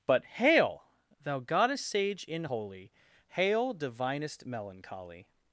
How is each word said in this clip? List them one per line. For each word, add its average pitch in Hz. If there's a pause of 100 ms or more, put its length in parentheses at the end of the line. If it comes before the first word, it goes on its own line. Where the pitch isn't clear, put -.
But, 127
hail! 226 (400)
thou 143
Goddess 202
sage 202
in 165
holy! 104 (400)
Hail, 220
divinest 139
Melancholy! 95 (260)